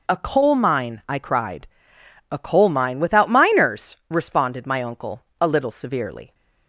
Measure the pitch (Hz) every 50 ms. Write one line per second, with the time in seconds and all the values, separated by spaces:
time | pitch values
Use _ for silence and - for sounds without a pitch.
0 | _ - 180 - - - - 269 277 294 294 262 226 180 151 139 123 120 113 110
1 | _ - 139 139 - - 139 120 113 101 87 76 - - _ _ _ _ _ _
2 | - - _ _ _ _ 147 143 - - - 180 214 196 151 135 127 127 127 135
3 | 160 175 - 208 175 - 226 262 320 415 453 381 156 123 107 - - - - _
4 | _ _ 156 165 156 - - 160 135 123 123 131 - 135 131 131 123 120 117 _
5 | - 107 95 123 _ _ _ _ 170 165 151 151 135 117 - - - 127 139 127
6 | 113 92 57 60 - _ _ _ _ _ _ _ _